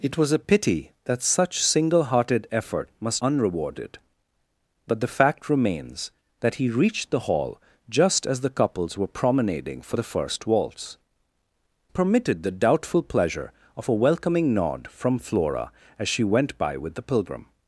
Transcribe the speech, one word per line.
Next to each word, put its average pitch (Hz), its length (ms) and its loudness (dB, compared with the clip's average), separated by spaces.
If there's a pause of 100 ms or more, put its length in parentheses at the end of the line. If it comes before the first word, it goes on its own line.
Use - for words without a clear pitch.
It 131 160 -2
was 151 140 4
a 151 80 2
pity 127 540 2 (120)
that 123 160 -2
such - 400 0
single 160 440 4
hearted 120 460 2
effort 107 380 -4 (100)
must 110 240 -2
unrewarded, 92 800 -2 (880)
but 110 120 0
the 123 140 -2
fact - 340 0
remains 87 640 -2 (300)
that 117 160 -2
he 127 160 -2
reached 175 400 -2
the 131 140 -4
hall 71 360 -2 (260)
just 151 380 2
as 131 140 -2
the 131 100 -2
couples 92 480 -2
were 98 160 -4
promenading 85 680 -2
for - 160 -4
the 117 100 -2
first - 420 -4
waltz. - 500 -2 (920)
Permitted 185 560 2
the 92 160 -4
doubtful 139 420 4
pleasure 82 520 -2 (240)
of - 100 -6
a 131 60 2
welcoming 160 600 2
nod 76 360 0
from 127 300 -2
Flora 73 520 -2 (260)
as 104 120 -4
she - 160 0
went 117 320 2
by 73 180 -2
with 76 200 -8
the - 80 -10
Pilgrim. 82 420 -2 (220)